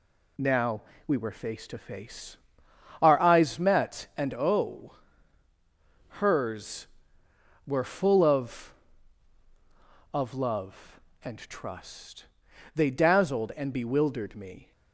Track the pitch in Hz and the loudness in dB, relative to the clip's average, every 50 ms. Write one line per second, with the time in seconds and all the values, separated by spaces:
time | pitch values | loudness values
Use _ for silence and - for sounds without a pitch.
0 | _ _ _ _ _ _ _ - 135 135 131 123 117 120 110 104 - - - - | _ _ _ _ _ _ _ -4 0 0 2 2 0 -2 -4 -6 -10 -20 -20 -16
1 | _ - 147 120 110 107 - - - 113 113 - - - - 110 - - 98 98 | _ -2 -2 -2 -2 -6 -8 -8 -8 -8 -8 -10 -12 -14 -14 -14 -12 -14 -14 -14
2 | 101 - - - - - - _ _ _ _ _ _ _ _ _ - - - - | -14 -16 -16 -18 -18 -18 -20 _ _ _ _ _ _ _ _ _ -20 -20 -4 4
3 | - 160 151 135 180 175 170 170 165 131 - 151 175 190 196 156 120 - - - | 6 6 6 8 8 6 8 8 6 4 0 0 2 2 2 2 0 -2 -8 -16
4 | - _ _ - 147 135 127 120 139 165 208 196 127 107 104 - - - - _ | -16 _ _ -6 -4 -4 -4 -2 0 0 0 0 0 -2 -6 -14 -18 -20 -20 _
5 | _ _ _ _ _ _ _ _ _ _ _ _ _ _ _ _ _ _ _ _ | _ _ _ _ _ _ _ _ _ _ _ _ _ _ _ _ _ _ _ _
6 | _ _ - - 202 202 175 143 127 113 110 107 104 - - - - _ - - | _ _ -8 -2 0 2 2 2 0 -4 -6 -10 -12 -14 -14 -16 -16 _ -20 -20
7 | _ _ _ _ _ _ _ _ _ _ _ _ _ - 139 135 123 - - - | _ _ _ _ _ _ _ _ _ _ _ _ _ -4 -4 -4 -4 -6 -8 -2
8 | 190 196 196 190 170 151 143 135 123 113 - - - - - _ _ _ - - | 2 4 6 6 6 6 4 2 0 -6 -14 -18 -20 -20 -20 _ _ _ -20 -20
9 | _ - _ _ _ _ _ _ _ - - _ _ _ _ _ _ _ _ _ | _ -20 _ _ _ _ _ _ _ -20 -20 _ _ _ _ _ _ _ _ _
10 | _ _ - 147 135 113 131 131 131 120 110 104 95 98 - - - - - - | _ _ -4 -4 -4 -4 -4 -2 -2 -2 -2 -4 -6 -8 -16 -20 -20 -20 -20 -20
11 | _ _ _ _ - 131 113 - - - - - - 107 92 90 - - - - | _ _ _ _ -12 -12 -12 -12 -16 -16 -16 -12 -10 -10 -10 -12 -16 -18 -20 -20
12 | - - - - - _ _ _ _ _ _ - - - _ 156 156 139 131 - | -20 -20 -20 -20 -20 _ _ _ _ _ _ -20 -20 -10 _ 0 0 0 2 2
13 | - 165 185 202 190 139 139 113 110 101 - - 143 139 123 131 120 117 127 143 | 4 4 6 4 4 2 -2 -6 -6 -6 -8 -8 -8 -6 -4 -6 -4 -2 0 0
14 | 151 147 120 120 104 98 - 107 101 92 92 92 - _ _ _ _ _ | 0 0 -2 -6 -10 -10 -10 -14 -14 -14 -16 -18 -20 _ _ _ _ _